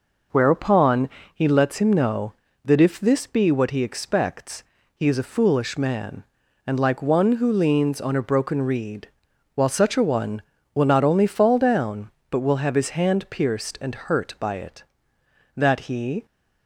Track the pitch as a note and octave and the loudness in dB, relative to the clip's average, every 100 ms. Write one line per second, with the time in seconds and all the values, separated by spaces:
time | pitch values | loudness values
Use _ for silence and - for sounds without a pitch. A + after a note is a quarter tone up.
0 | _ _ _ C#3 B2+ E3 - G3 C#3 B2 | _ _ _ 2 2 2 2 4 6 2
1 | C3+ - - _ D#3 C#3 C#3+ - G#3+ F#3+ | -2 -8 -20 _ 2 2 2 0 2 2
2 | A#2+ G#2+ G#2 _ _ _ C3 D3 F3 - | 0 -2 -8 _ _ _ 0 4 4 2
3 | G3+ C4+ - A#3 F#3+ C3+ B2+ C3+ A#2+ - | 0 0 -2 0 2 2 0 -2 -4 -6
4 | - G3 G2+ - - - _ _ _ _ | -4 -2 -2 -6 -18 -18 _ _ _ _
5 | D3 C3 B2+ - A3 C3+ A#2+ - C3+ A#2+ | -2 -2 -4 0 2 2 -2 -4 -4 -4
6 | G#2 - - _ _ _ - C3 C3+ B2+ | -8 -14 -20 _ _ _ -6 0 0 0
7 | C#3 D#3+ G3+ A#3 A#3+ G#3 D#3+ D3 D3 C#3 | 0 2 2 2 0 2 2 2 0 -2
8 | C3 C3+ A#2+ C3+ C3+ D3 C3 B2+ G#2+ G#2 | -4 -4 0 -2 0 -2 -2 -4 -6 -12
9 | - _ _ _ _ - C3+ - G#3 - | -16 _ _ _ _ -2 -2 2 0 2
10 | G3 A#2+ G#2+ G#2+ _ _ _ C#3+ C#3+ C3+ | 0 -2 -4 -8 _ _ _ 0 2 4
11 | C#3+ F3+ G3+ - G#3+ B3 B3+ G#3+ A2+ G#2 | 4 2 0 2 2 4 2 0 -4 -8
12 | G#2 _ _ C3 C3+ C#3 C#3+ C3+ C3+ D#3+ | -12 _ _ -4 0 0 0 -2 -2 -2
13 | F3+ F#3+ - - C#3 A2 - - C3 A#2+ | 0 -2 -4 -4 -2 -2 -8 -10 -10 -10
14 | - D3+ - - G#2+ G2 E2+ - _ _ | -4 -4 -4 -8 -6 -6 -10 -16 _ _
15 | _ _ _ _ _ - C#3 B2+ - B2 | _ _ _ _ _ -2 0 0 -4 -6
16 | A#2+ F3+ - _ _ _ | -4 -6 -10 _ _ _